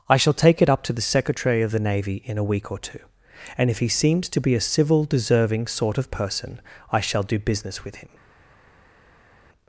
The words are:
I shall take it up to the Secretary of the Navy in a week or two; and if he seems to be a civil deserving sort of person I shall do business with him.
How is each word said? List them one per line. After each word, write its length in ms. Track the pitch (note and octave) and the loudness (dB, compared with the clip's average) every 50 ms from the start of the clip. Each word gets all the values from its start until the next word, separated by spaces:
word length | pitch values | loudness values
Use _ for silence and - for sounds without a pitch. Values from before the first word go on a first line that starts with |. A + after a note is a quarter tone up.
| _ - | _ 4
I 80 | C3+ | 2
shall 160 | C3 - D#3 C#3+ | 4 4 2 2
take 280 | - - E3 E3 - | 6 6 6 6 6
it 80 | F3 C#3+ | 4 4
up 140 | C3+ - - | 4 0 0
to 100 | - - | -6 -4
the 80 | - | -4
Secretary 600 | - - - C#3 B2+ - C#3+ - - C3 A#2+ A2+ | -4 0 0 0 0 0 -4 -2 0 0 2 2
of 100 | A2+ G#2+ | 0 0
the 80 | A2 A2 | 0 0
Navy 420 | G#2+ G#2+ G2+ G2+ G2 G2 F#2+ G2 _ | 0 0 0 0 -2 -2 -6 -6 _
in 120 | - A2 | -6 -4
a 60 | G#2+ G#2 | -4 0
week 280 | G2+ G#2 G2+ - - | 0 -2 -2 -2 -6
or 80 | G2+ - | -10 -10
two; 220 | - - - - - _ _ _ _ _ - - - - - | -10 -14 -16 -18 -20 _ _ _ _ _ -20 -20 -20 -12 -2
and 140 | - B2+ B2 | 0 0 0
if 100 | A2 - | 2 0
he 80 | B2 | -2
seems 420 | A2+ - - - D3+ D#3+ F3+ F3+ - | -2 0 2 2 2 2 2 -2 -2
to 120 | - D3 | -4 0
be 140 | B2+ C3+ B2 | 0 2 0
a 60 | A2 | 0
civil 440 | - - - - D3+ D3 D#3+ D#3 D3+ | 0 0 0 0 2 4 4 2 2
deserving 640 | D3 C#3+ B2+ A2+ - A#2+ A#2 A2+ G#2+ A2 A2 A#2+ | 0 -2 -2 2 2 4 4 4 2 0 -4 -4
sort 320 | A2 - - A#2+ G#2+ G#2 - | -6 -4 -2 -2 0 0 -2
of 100 | B2+ - | -4 -4
person 500 | - - G#2 F#2+ - - - - - - - - - - - - | -4 -6 -4 -4 -4 -8 -8 -10 -14 -16 -18 -20 -20 -20 -8 -2
I 100 | - A2 | -2 -2
shall 200 | G#2 - - G#2+ | -2 0 -2 -2
do 160 | G2 G2 A2+ | -2 -2 -2
business 460 | G#2 G#2 - A2 G2+ - G2 - - - | -2 0 -2 -4 -4 -6 -10 -12 -12 -14
with 140 | G#2 - | -14 -16
him. 120 | - - - - _ _ _ _ _ _ _ - _ _ _ _ _ _ - _ _ _ _ _ _ _ _ _ _ _ - _ _ _ | -16 -20 -20 -20 _ _ _ _ _ _ _ -20 _ _ _ _ _ _ -20 _ _ _ _ _ _ _ _ _ _ _ -20 _ _ _